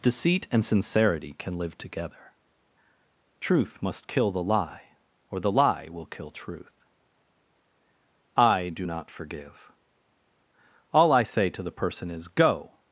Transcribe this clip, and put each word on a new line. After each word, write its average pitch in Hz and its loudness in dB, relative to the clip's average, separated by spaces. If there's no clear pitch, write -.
Deceit 170 0
and 113 2
sincerity 92 0
can 90 -8
live 85 -6
together. - -12
Truth - 0
must - -6
kill 110 0
the 90 -2
lie, 98 -4
or 95 -6
the 101 0
lie 98 2
will 82 -12
kill 76 -12
truth. - -14
I 101 4
do 85 -6
not 82 -6
forgive. 76 -14
All 156 8
I 123 6
say 104 2
to 92 -8
the 87 -6
person 87 -4
is, 82 -10
go!" 110 2